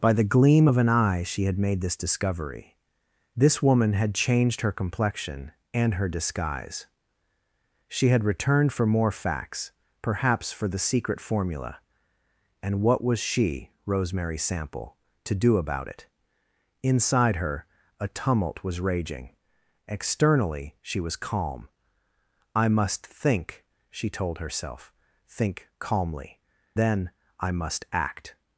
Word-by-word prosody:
By 115 0 +6
the 110 -2 +2
gleam 145 +4 +8
of 135 -5 +6
an 120 -2 +5
eye 105 -7 +3
she 100 - -3
had 95 0 0
made 100 -2 0
this 90 -2 -2
discovery. 90 -5 -3 0.6
This 145 +4 +5
woman 120 -6 +5
had 105 0 0
changed 120 +2 +2
her 105 - +1
complexion 95 -7 -4 0.2
and 120 -3 +2
her 100 +1 -1
disguise. 80 -5 -4 1.0
She 130 - +1
had 125 -3 +5
returned 140 - +3
for 120 -2 0
more 110 0 +3
facts, - - -5 0.3
perhaps - - 0
for 105 - -3
the 95 +1 -5
secret 125 +5 0
formula. 90 - -4 0.8
And 100 +1 -2
what 120 +3 +3
was 120 -2 +1
she, 90 - -1 0.2
Rosemary 90 -4 -2
Sample, 80 -3 -4 0.3
to - - -2
do 110 +3 +4
about 70 -6 -4
it? - - -15 0.7
Inside 125 -4 +3
her 75 -4 -5 0.3
a 100 - -3
tumult 105 - -1
was 90 -2 -5
raging. 85 -8 -4 0.6
Externally 105 - +1
she - - -4
was 85 -1 -4
calm. - - -5 0.9
"I 110 0 +4
must 105 -3 +1
think," - - -2 0.3
she - - -5
told 85 -3 -5
herself, 80 -2 -7 0.3
"think 100 -6 -4
calmly. 80 -7 -4 0.4
Then 105 -5 +1 0.3
I 90 0 -2
must 85 -3 -4
act." - - -4
100 Hz, 130 wpm, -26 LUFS, 85-115 Hz, 1.0 s, gleam